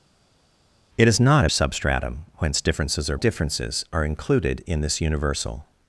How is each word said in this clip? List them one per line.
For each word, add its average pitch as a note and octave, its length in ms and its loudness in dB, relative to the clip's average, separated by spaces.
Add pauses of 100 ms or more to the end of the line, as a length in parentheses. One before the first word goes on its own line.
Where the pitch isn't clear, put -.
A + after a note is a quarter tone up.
(960)
It A2+ 100 8
is A2 120 4
not C3 260 6
a D2 60 4
substratum C2+ 760 -2 (120)
whence D2+ 240 -2
differences D2+ 500 -2
are C#2 60 -2
differences C#2+ 800 -2
are D#2 120 0
included D2+ 640 -2
in D#2 140 0
this D2 200 -2
universal. C#2+ 680 -2 (220)